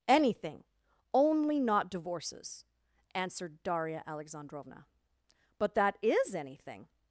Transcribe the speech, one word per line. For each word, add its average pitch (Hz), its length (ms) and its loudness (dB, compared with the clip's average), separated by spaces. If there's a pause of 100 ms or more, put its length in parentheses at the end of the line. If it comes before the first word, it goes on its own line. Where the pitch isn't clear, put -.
"Anything, 240 560 2 (500)
only 302 460 4
not 208 300 2
divorces!" 175 760 -10 (480)
answered 180 500 -6
Darya 160 420 -2
Alexandrovna 147 800 -12 (720)
"But 208 180 0
that 202 260 4
is 311 320 2
anything?" 135 540 -10 (220)